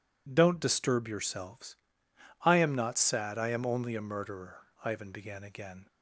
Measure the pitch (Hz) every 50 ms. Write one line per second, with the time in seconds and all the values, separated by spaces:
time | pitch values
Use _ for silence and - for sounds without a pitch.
0 | _ _ _ _ _ 139 131 151 165 175 175 165 - - - - - 139 127 120
1 | 117 113 107 98 - - - 98 92 95 - _ - - - _ _ _ _ _
2 | _ _ _ _ - - - _ - 165 175 175 165 151 139 127 113 117 127 -
3 | - - - 113 104 104 104 113 113 117 120 117 123 123 120 123 120 120 113 107
4 | 104 104 104 101 101 107 101 92 90 92 - - _ _ _ _ - 113 110 107
5 | 107 98 95 107 98 104 101 98 101 104 101 - 104 95 92 92 95 _ _ _